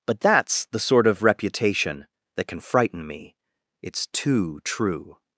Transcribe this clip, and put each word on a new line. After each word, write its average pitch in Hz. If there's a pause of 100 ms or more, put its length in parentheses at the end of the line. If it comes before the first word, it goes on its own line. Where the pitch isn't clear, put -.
But 117
that's -
the 113
sort 120
of 107
reputation 101 (300)
that 95
can 82
frighten -
me; 76 (460)
it's -
too 92
true! 87 (180)